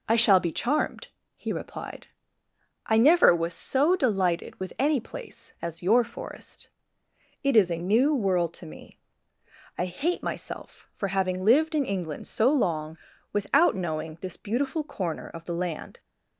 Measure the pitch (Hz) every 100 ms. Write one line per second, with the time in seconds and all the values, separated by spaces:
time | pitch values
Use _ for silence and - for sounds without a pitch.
0 | - 226 - 190 170 - 233 294 - -
1 | - _ _ _ 220 170 - 160 50 -
2 | - _ _ _ _ _ _ _ - 226
3 | 254 349 208 170 165 - - 254 311 359
4 | 262 190 180 170 160 - 185 - 294 294
5 | - - - - - _ 170 165 175 240
6 | 226 - - - - - - _ _ _
7 | _ _ _ _ 277 233 180 170 175 220
8 | 285 285 196 180 170 - 156 - - _
9 | _ _ _ _ _ - - - 180 -
10 | 320 349 175 - - - - - - _
11 | 185 196 185 180 190 277 320 302 269 196
12 | 160 - - - 233 294 190 156 156 160
13 | - _ _ 208 - 294 302 - 175 156
14 | 160 165 180 - - 240 277 320 294 -
15 | 175 151 - 165 - 170 180 160 - -
16 | _ _ _